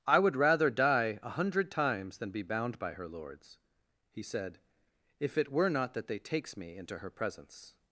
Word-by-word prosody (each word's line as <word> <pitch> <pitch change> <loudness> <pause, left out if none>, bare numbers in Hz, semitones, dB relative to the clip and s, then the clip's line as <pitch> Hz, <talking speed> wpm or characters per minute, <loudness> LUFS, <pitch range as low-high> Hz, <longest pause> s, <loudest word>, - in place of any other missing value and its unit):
'I - - +9
would 195 0 +4
rather 155 +4 +6
die 115 -6 +3
a 120 - -9
hundred 195 +2 0
times 110 - -1
than 100 - -7
be 105 - -5
bound 110 +4 -3
by - - -5
her 90 -2 -10
lords,' 80 -1 -14 0.5
he - - -9
said, - - -6 0.6
'if 145 +1 -3
it 145 -2 +2
were 175 +8 +3
not 130 -5 -1
that 115 - -6
they - - -4
takes 155 +7 -5
me 85 -4 -12
into 95 -3 -10
her - - -10
presence.' 70 - -8
120 Hz, 195 wpm, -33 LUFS, 100-155 Hz, 0.6 s, I